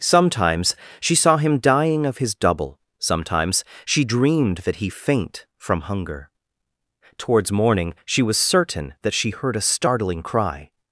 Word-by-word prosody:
Sometimes 90 - +3 0.2
she 170 - +1
saw 160 -1 +6
him 150 -2 +1
dying 145 +4 +2
of 135 - -5
his 125 -6 -2
double, 85 -3 -2 0.2
sometimes 85 +2 0 0.2
she 145 -2 +2
dreamed 120 - +1
that 90 - -4
he 100 -3 -4
faint 125 - -4
from - - -3
hunger. 80 -8 -9 0.9
Towards 110 -5 +1
morning 100 -5 +1
she 135 - +1
was 110 -3 +1
certain 85 - +2
that - - -3
she 110 - 0
heard 125 +2 -5
a - - -2
startling 100 -6 0
cry. 80 - -4
110 Hz, 150 wpm, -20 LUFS, 85-140 Hz, 0.9 s, saw